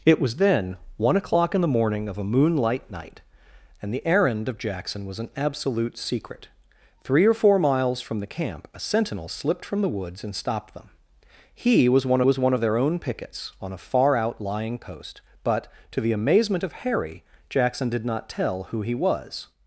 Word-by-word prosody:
It 160 0 +7
was 130 -2 -1
then 120 - +3 0.2
one 115 - +3
o'clock 170 -3 +2
in 195 - +3
the 170 - +3
morning 110 -5 +1
of 100 - -8
a 105 - -4
moonlight 130 +2 +2
night, 80 -2 -13 0.6
and 105 +2 -5
the 130 - -4
errand 165 - +3
of 120 - -5
Jackson 100 -1 -6
was 95 +2 -9
an 115 - -6
absolute 135 -5 -2
secret. - - -6 0.6
Three 145 +7 +4
or 225 +2 +6
four 205 -3 +6
miles 130 -5 +2
from 115 - -6
the 100 -1 -5
camp 165 +7 -6
a - - -16
sentinel 220 0 -1
slipped 160 +5 -3
from 205 0 -2
the 190 - +2
woods 95 - -7
and 105 -2 -7
stopped 95 - -4
them. - - -17 0.6
He 240 - +4
was 130 +1 +4
one 130 0 +3
was 135 +1 +4
one 130 0 +3
of 125 - +1
their 115 -1 +2
own 150 +8 +1
pickets, 125 -8 -8
on 95 0 -8
a - - -9
far 130 +7 +3
out 115 0 -2
lying 110 +4 -4
post, 90 -8 -13 0.2
but - - 0 0.2
to - - -2
the 115 0 +1
amazement 175 - +3
of 185 - -3
Harry, 155 - -3 0.3
Jackson 125 -1 +1
did 120 -1 -3
not 110 -2 -4
tell 95 -2 -3
who 110 +2 -5
he 120 +3 -2
was. - - -2
125 Hz, 200 wpm, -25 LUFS, 110-150 Hz, 0.6 s, It